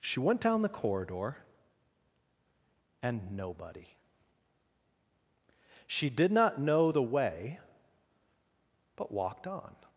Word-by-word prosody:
She - - -2
went 225 - +2
down 225 -1 +3
the 210 0 -2
corridor 95 0 -4 1.6
and 110 -6 -5
nobody. 95 -2 -11 2.0
She 150 - 0
did 165 - +3
not 225 -9 +5
know 155 +3 +5
the 150 -3 +3
way, 135 +3 -2 1.4
but - - -8
walked - - -5
on. - - -11
145 Hz, 95 wpm, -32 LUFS, -, 2.0 s, not